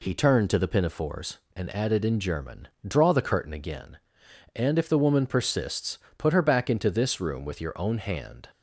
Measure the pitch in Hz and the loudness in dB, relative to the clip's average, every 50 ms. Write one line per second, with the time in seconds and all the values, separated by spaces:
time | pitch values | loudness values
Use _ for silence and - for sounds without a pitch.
0 | - 98 87 - - 143 135 120 104 92 - 90 92 85 - 104 90 80 - - | -4 -6 -2 2 4 6 6 6 4 4 2 2 2 2 2 0 0 0 -2 -4
1 | 82 73 - - 92 - - _ _ _ _ 92 92 - - 101 107 107 110 107 | -6 -6 -6 -10 -10 -12 -14 _ _ _ _ -10 -10 -6 -4 -4 0 0 2 2
2 | 101 113 113 107 95 92 82 73 67 62 55 50 60 - _ _ - 95 - 151 | 2 2 0 0 0 -2 -4 -4 -6 -10 -14 -16 -18 -20 _ _ -12 0 4 4
3 | 156 175 170 135 - - 104 90 - 78 76 76 73 80 76 - - - - - | 6 6 4 2 2 2 -2 -2 -2 -4 -10 -8 -8 -8 -8 -8 -10 -16 -20 -20
4 | _ _ _ _ _ - - - - - _ - 117 139 156 165 160 - 165 147 | _ _ _ _ _ -20 -20 -20 -20 -14 _ -2 0 2 2 0 0 2 2 4
5 | 143 147 143 139 135 - - 127 - - - 90 69 - - - - - - _ | 4 4 4 4 2 2 0 0 0 0 -4 -4 -4 -4 -8 -8 -8 -10 -12 _
6 | _ - _ _ - 156 151 185 156 151 135 123 - - 120 104 - 107 87 110 | _ -20 _ _ 0 2 4 4 4 4 2 2 2 0 -2 2 0 0 2 2
7 | 127 131 - - 92 78 69 65 71 87 85 - 82 80 - - 90 107 117 110 | 0 0 -2 -4 -4 -4 -4 -4 -6 -8 -8 -6 -6 -8 -4 -2 -2 -2 -2 -2
8 | - 104 92 73 60 53 57 60 - - _ _ | -4 -6 -6 -6 -8 -12 -16 -18 -20 -20 _ _